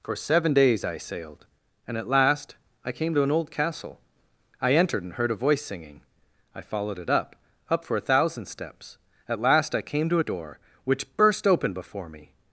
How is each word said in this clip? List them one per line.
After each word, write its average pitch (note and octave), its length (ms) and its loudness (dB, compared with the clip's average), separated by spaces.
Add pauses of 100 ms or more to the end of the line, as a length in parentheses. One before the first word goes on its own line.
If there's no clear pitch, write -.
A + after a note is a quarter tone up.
For A2+ 120 -4
seven D#3 400 2
days B2+ 280 6
I F2 140 -6
sailed, D#2+ 480 -10 (420)
and A#2+ 80 -6
at A2 120 -6
last C3+ 480 2 (280)
I C3 80 -4
came E3 220 -4
to D3 80 4
an C#3 80 2
old D#3 220 0
castle. D3 500 -6 (580)
I B2+ 140 2
entered C#3+ 300 2
and F2+ 100 -10
heard A#2+ 160 -2
a A2+ 60 0
voice C3+ 260 0
singing. D#2 400 -12 (540)
I F#2+ 60 -8
followed G#2 360 -6
it F2 120 -8
up, B2+ 260 -2 (340)
up E3 160 0
for A#2 120 -2
a G2+ 100 -4
thousand C3+ 400 0
steps. - 500 -14 (320)
At A2+ 100 -2
last C#3 360 2
I A2 80 -2
came D#3 260 -2
to E3+ 100 2
a E3 40 2
door, E2+ 380 -4 (260)
which - 320 -2
burst G#3+ 300 4
open D3 260 4
before F2+ 360 -8
me. D2+ 220 -16 (220)